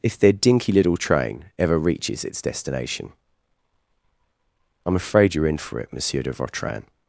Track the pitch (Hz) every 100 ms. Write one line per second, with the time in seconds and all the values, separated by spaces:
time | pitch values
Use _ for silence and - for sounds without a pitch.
0 | 110 - 101 101 120 123 - 98 87 82
1 | - 73 58 50 - - 85 82 80 80
2 | - - - - 71 - - 67 60 -
3 | - _ _ _ _ _ _ _ _ _
4 | _ _ _ _ _ _ _ _ 85 92
5 | - 107 101 80 78 78 - 58 - 58
6 | - 69 65 64 64 - 55 53 - _